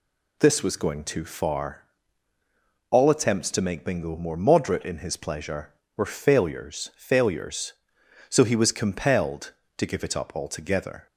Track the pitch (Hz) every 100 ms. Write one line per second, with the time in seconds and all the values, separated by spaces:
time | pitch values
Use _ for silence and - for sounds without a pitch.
0 | _ _ _ _ 151 - 95 - 85 73
1 | 76 80 80 - 85 71 71 - _ _
2 | _ _ _ _ _ _ _ _ _ 123
3 | 143 151 - 98 - - 92 85 - 87
4 | 82 80 85 80 107 165 127 87 - 80
5 | 82 - - 76 73 76 - _ _ -
6 | 101 - - 139 87 64 65 - - _
7 | - 127 117 76 50 - - _ _ _
8 | _ - - - 113 117 113 - 107 95
9 | 147 120 76 71 - _ _ - 95 92
10 | - - - 78 71 - 80 95 - -
11 | _